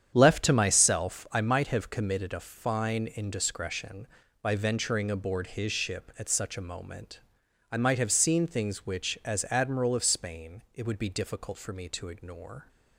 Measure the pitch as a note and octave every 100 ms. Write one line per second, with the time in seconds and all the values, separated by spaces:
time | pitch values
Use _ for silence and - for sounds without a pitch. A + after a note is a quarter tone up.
0 | _ B2 C#3 - - B2+ G2+ - - F2+
1 | F2+ - - A2+ A2 C3 C#3+ A#2+ - -
2 | G2+ F#2+ F#2 F2 - - A#2+ A2 A2 A2+
3 | A2+ - G#2 G2 - - E2+ - - G2
4 | A#2+ - _ _ G#2+ G#2 G#2+ A2 - A2
5 | G#2 G2 G2 F#2 F2+ - G2+ - - F#2
6 | - - G#2+ - G2+ - F2 F#2 F#2 F#2+
7 | G2+ - _ _ _ _ _ A#2 B2+ B2+
8 | A2+ - - E3 E3+ A#2+ G#2 G2 - F#2
9 | - - - G#2 - A#2+ C3 C3 B2 B2
10 | - - F2+ E2 D#2+ G2 _ - A#2 G#2+
11 | G#2+ F#2 F#2+ G#2 - G2 - F#2 F2 -
12 | F2 E2+ F2 E2+ F#2 B2 - _ _